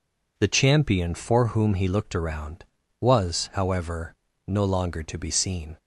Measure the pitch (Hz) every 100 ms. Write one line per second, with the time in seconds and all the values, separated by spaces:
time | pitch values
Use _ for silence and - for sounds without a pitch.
0 | _ _ _ _ 104 - 135 151 143 92
1 | 85 85 - 117 117 110 107 92 95 98
2 | - 90 82 78 73 82 - _ _ _
3 | 113 127 87 - - - 92 92 82 82
4 | 82 _ _ _ - 101 98 92 90 82
5 | 78 80 82 - 101 90 78 73